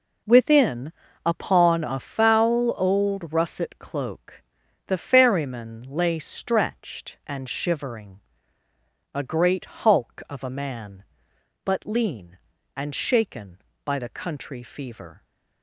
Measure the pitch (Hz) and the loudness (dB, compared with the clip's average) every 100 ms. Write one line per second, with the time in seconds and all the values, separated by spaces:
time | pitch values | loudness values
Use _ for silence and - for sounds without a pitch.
0 | _ _ - 247 - 294 208 120 143 _ | _ _ 6 6 8 4 4 0 -8 _
1 | _ _ 170 - - 185 175 165 160 - | _ _ -2 -2 2 6 6 4 -2 -4
2 | - - 220 220 226 233 240 - 185 196 | -6 2 4 4 4 2 0 0 0 2
3 | 202 196 165 160 170 - 175 - - 151 | 0 -2 -2 -2 -2 -2 -6 -6 -8 -4
4 | 123 95 - - _ _ _ _ - 185 | -4 -8 -16 -20 _ _ _ _ -6 -6
5 | - 254 254 190 139 123 113 113 127 143 | 4 6 6 4 -2 -6 -8 -12 -8 -2
6 | 175 165 - - - 233 123 _ - - | 0 0 -4 -8 0 0 0 _ -16 -14
7 | - - - 139 131 - 170 160 135 113 | -16 -18 -10 -8 -6 -4 -2 -2 -4 -10
8 | 101 95 _ _ _ _ _ _ _ _ | -14 -20 _ _ _ _ _ _ _ _
9 | _ 143 135 160 180 185 - - 226 165 | _ -8 -4 0 2 0 -6 0 2 2
10 | - - - 143 131 131 143 120 104 98 | 0 -18 -12 -8 -8 -6 -6 -6 -10 -14
11 | - _ _ _ _ _ - 190 - 226 | -20 _ _ _ _ _ -4 -4 -2 -2
12 | 226 117 87 87 _ _ _ - 147 139 | -2 -4 -14 -20 _ _ _ -8 -6 -4
13 | - 240 220 120 98 87 _ _ - 139 | 0 0 0 -8 -14 -18 _ _ -4 -4
14 | 123 - 180 151 - 127 120 - 131 110 | -4 -8 -8 -8 -8 -12 -12 -10 -10 -10
15 | 85 80 _ _ _ _ | -16 -16 _ _ _ _